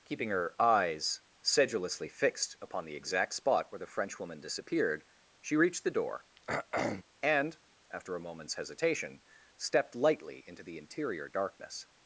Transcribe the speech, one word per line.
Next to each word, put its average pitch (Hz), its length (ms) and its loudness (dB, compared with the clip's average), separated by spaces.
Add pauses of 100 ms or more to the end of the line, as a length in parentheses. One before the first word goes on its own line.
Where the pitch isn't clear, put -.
Keeping 131 260 -6
her 90 300 0
eyes 95 600 4 (220)
sedulously 107 640 2
fixed - 520 0
upon 92 240 -6
the 78 100 -8
exact 92 380 0
spot 104 380 2
where 98 80 -10
the 87 80 -8
Frenchwoman 95 520 -4
disappeared, 78 680 0 (340)
she - 180 0
reached 175 260 4
the 180 80 2
door, - 340 -2 (960)
and, 147 360 2 (320)
after 90 260 -6
a 85 60 -6
moment's 82 340 -8
hesitation, 147 680 -2 (360)
stepped - 380 0
lightly 120 520 0
into 87 160 -14
the 82 140 -10
interior 80 500 -6
darkness. - 600 -4 (180)